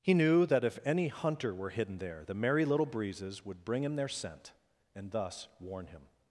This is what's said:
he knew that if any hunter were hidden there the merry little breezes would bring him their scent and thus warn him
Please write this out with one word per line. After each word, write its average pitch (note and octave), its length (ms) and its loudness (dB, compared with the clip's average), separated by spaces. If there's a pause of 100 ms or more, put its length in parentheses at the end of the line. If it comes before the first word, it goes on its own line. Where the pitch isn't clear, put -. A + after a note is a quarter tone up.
he F#3 120 4
knew E3 340 8
that C3 160 4
if A#2 200 0
any D#3+ 260 0
hunter D3 440 -2
were F#2+ 160 -4
hidden F#2+ 300 -4
there E2 260 -8
the G2 80 -6
merry B2+ 320 2
little D3 200 2
breezes G2 600 -6
would F2+ 180 -10
bring A#2+ 200 -2
him C#3+ 120 -2
their C#3 120 -2
scent - 460 -10 (420)
and G2 160 -10
thus G2 360 -6 (120)
warn F#2 280 -10
him D2+ 160 -18 (260)